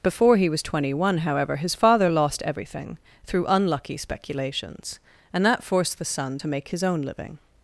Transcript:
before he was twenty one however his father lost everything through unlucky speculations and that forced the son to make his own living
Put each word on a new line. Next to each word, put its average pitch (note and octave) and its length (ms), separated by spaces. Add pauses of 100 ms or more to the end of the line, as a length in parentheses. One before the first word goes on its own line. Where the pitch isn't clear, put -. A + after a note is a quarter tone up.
before A#3 340
he F#3 120
was D#3 140
twenty C#3 320
one F3+ 240
however C#3+ 380
his E3+ 180
father A3 340
lost D3+ 320
everything - 560 (280)
through F3+ 200
unlucky E3+ 520
speculations - 1000 (320)
and F#3 140
that A3+ 180
forced - 360
the - 60
son C3+ 340
to D#3 100
make C#3+ 220
his F3+ 140
own F3+ 180
living C3+ 360 (260)